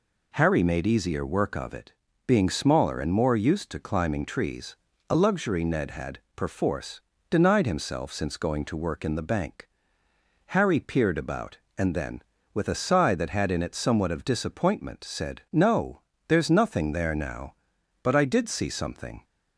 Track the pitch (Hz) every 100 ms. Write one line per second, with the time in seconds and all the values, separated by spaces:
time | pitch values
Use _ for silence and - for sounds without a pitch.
0 | _ _ _ - 165 175 87 85 95 113
1 | 87 73 69 92 101 78 64 60 - _
2 | _ _ - 120 92 - 139 156 90 64
3 | 76 98 127 117 113 202 - 76 - 95
4 | 85 71 71 - 85 62 - - _ _
5 | _ 156 202 185 127 90 82 80 71 -
6 | 67 69 _ - 90 - 147 69 - -
7 | _ _ _ 170 180 208 135 76 - 65
8 | 67 - 78 - 82 76 73 80 82 76
9 | 82 80 78 110 71 - - _ _ _
10 | _ _ _ _ _ 180 202 147 - 139
11 | 104 73 67 67 55 - _ - 95 82
12 | 65 60 _ _ _ 107 98 87 - 185
13 | 156 87 82 101 98 87 85 - 139 113
14 | 90 80 - 117 - - 175 214 67 -
15 | - - 73 65 _ - 208 208 67 -
16 | _ _ - 165 156 170 233 - 76 76
17 | 82 76 71 58 69 _ _ _ _ _
18 | 127 143 143 233 240 - 73 - 69 -
19 | 60 57 _ _ _